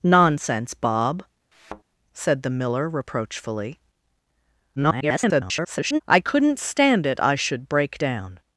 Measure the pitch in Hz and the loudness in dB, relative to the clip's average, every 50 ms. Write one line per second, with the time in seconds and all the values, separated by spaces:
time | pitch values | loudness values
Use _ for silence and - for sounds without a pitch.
0 | - 180 180 180 175 165 147 143 - - 123 110 117 - - _ - 117 110 110 | 4 6 6 8 6 6 4 0 -2 -4 -4 -4 -4 -8 -8 _ -2 0 0 2
1 | 113 127 156 185 - _ _ _ _ _ _ _ _ - - - _ _ _ _ | 0 0 -2 -4 -10 _ _ _ _ _ _ _ _ -16 -16 -16 _ _ _ _
2 | _ _ _ - - 175 143 135 131 135 127 127 127 123 120 131 147 165 160 143 | _ _ _ -6 -2 -2 -2 0 -2 -4 -4 -2 -2 -2 -2 -2 -2 -4 -4 -6
3 | 127 - - 123 110 - - - - 113 110 107 104 113 151 _ _ _ _ _ | -8 -4 -6 -6 -6 -6 -10 -10 -8 -6 -6 -6 -6 -8 -10 _ _ _ _ _
4 | _ _ _ _ _ _ _ _ _ _ _ _ _ _ _ 135 139 156 - 127 | _ _ _ _ _ _ _ _ _ _ _ _ _ _ _ 0 0 0 0 2
5 | 135 151 - - - 220 170 139 - 92 - - 165 - - - - - 285 311 | 0 -2 0 2 2 2 2 2 0 0 -4 -4 -4 -4 -4 -6 -4 -2 -2 -4
6 | _ - 165 185 - - - 285 277 294 285 - - - - - 277 277 254 196 | _ 2 2 2 2 2 2 2 2 2 0 0 -6 -4 0 2 4 4 4 2
7 | 151 139 131 - - 131 143 139 - - 147 123 131 _ 151 143 143 139 - - | 2 0 0 2 2 2 2 0 -2 -4 -4 -6 -4 _ 0 0 0 0 -2 -4
8 | 151 135 123 107 95 95 95 - _ _ _ | -2 -2 -2 -4 -6 -10 -14 -18 _ _ _